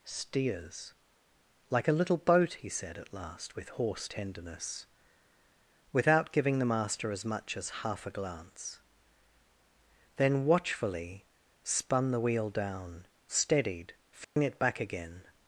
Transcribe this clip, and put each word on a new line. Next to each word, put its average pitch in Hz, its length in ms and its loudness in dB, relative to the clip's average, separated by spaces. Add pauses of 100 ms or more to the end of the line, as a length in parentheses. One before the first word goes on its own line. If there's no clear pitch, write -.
"Steers... - 920 -4 (720)
like 123 180 2
a 156 80 6
little 175 220 4
boat," 175 360 6
he - 160 -10
said, 85 280 -8
at - 160 -12
last, 85 420 -10
with - 140 -8
hoarse 110 400 -4
tenderness, 87 800 -8 (1040)
without 151 400 4
giving 139 280 2
the 127 60 2
master 110 460 0
as 98 140 -6
much 110 320 -6
as - 260 -8
half 104 240 -6
a 95 40 -6
glance 90 680 -10 (1400)
then, 135 300 4
watchfully, 98 840 0 (380)
spun 131 480 0
the 117 80 0
wheel 113 280 2
down, 95 580 -6 (200)
steadied, 101 680 0 (160)
flung - 320 -2
it 135 160 0
back 127 220 2
again. 90 480 -8 (200)